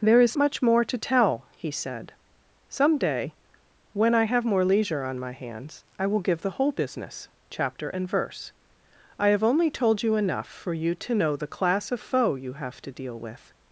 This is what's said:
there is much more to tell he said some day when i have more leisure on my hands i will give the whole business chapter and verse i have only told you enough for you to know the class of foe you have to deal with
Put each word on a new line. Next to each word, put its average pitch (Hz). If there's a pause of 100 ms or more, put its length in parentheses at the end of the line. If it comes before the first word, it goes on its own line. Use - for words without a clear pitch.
there 220
is 240
much 285
more 233
to 233
tell 202 (100)
he 160
said 127 (560)
some 302
day 143 (580)
when 226
i 226
have 233
more 196
leisure 185
on 131
my 127
hands 123 (160)
i 196
will 208
give 175
the 196
whole 269
business - (200)
chapter 143
and 185
verse - (680)
i 202
have 208
only 302
told 226
you 214
enough 160
for -
you 165
to -
know 160
the 143
class 185
of 240
foe 240
you 131
have 139
to 139
deal 127
with 117 (180)